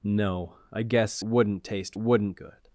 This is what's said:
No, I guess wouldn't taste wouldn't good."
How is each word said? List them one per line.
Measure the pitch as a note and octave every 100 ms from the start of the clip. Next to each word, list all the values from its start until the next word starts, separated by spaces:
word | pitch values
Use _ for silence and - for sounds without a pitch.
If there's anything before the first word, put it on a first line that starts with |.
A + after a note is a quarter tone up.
No, | G#2 G#2 G2+ F2+ E2+ - _
I | A2
guess | A2+ A#2+ A2 -
wouldn't | G#2+ A#2+ G#2 G2
taste | - G2+ F#2 G#2
wouldn't | A2+ A#2+ G#2
good." | F2+ D2+ - _